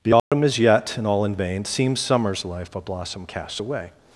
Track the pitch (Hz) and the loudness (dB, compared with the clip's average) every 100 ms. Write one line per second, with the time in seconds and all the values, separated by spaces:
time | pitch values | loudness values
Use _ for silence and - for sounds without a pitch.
0 | 110 113 - 143 147 123 113 110 - - | 6 4 4 2 2 4 6 6 2 -4
1 | 107 101 104 98 90 95 101 - 131 131 | 0 2 0 -2 -2 -2 -4 -2 0 0
2 | - 127 107 95 92 87 87 98 - 92 | 0 2 2 -2 -6 -8 -8 -10 -8 -8
3 | 87 95 90 92 87 - 107 135 87 _ | -8 -12 -10 -10 -10 -10 -6 -8 -10 _
4 | _ | _